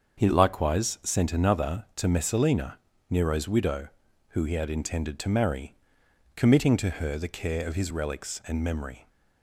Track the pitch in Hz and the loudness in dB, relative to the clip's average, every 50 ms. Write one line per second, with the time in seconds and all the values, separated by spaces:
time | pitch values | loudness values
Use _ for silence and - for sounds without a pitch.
0 | _ _ _ - 107 98 87 85 95 95 - - 85 73 76 95 117 - - - | _ _ _ 2 2 4 6 6 6 4 4 0 0 2 2 0 0 -2 -6 -6
1 | - - - 98 87 82 - 82 87 98 104 80 69 71 82 110 - _ _ - | -8 -4 0 0 0 0 2 2 2 2 2 2 0 -4 -4 -8 -10 _ _ -2
2 | - 90 87 85 - - - 110 135 160 143 80 67 65 - _ _ _ _ _ | 0 2 2 2 0 0 0 2 2 2 2 0 -2 -6 -12 _ _ _ _ _
3 | _ _ 90 87 85 80 78 78 73 95 104 117 - 82 69 69 69 - _ _ | _ _ 0 0 2 2 0 -2 -2 0 0 0 0 0 -4 -4 -8 -14 _ _
4 | _ _ _ _ _ _ - 90 80 76 87 80 78 76 78 78 73 - - 82 | _ _ _ _ _ _ -4 -2 -2 0 -2 -2 -2 -2 -4 -4 -4 -4 -4 -4
5 | 76 78 73 - - 98 101 117 117 90 71 65 69 - _ _ _ _ _ _ | -4 -4 -6 -6 -4 -2 0 2 2 0 0 -4 -8 -14 _ _ _ _ _ _
6 | _ _ _ _ _ _ _ - - 117 131 147 - 143 123 101 - 95 - - | _ _ _ _ _ _ _ 2 6 6 6 6 6 4 2 2 0 -4 -4 -4
7 | 82 73 71 76 85 85 - - - 85 80 82 87 85 80 95 98 82 82 78 | -4 -4 -4 -4 -6 -8 -8 -8 -6 -4 -4 -4 -4 -4 -4 -4 -4 -4 -4 -4
8 | 76 73 71 - - - - - - - 80 80 82 85 82 78 71 67 64 - | -4 -4 -6 -8 -10 -12 -12 -12 -8 -6 -4 -2 -2 -2 -2 -4 -6 -10 -12 -16
9 | - _ _ _ _ _ _ _ | -20 _ _ _ _ _ _ _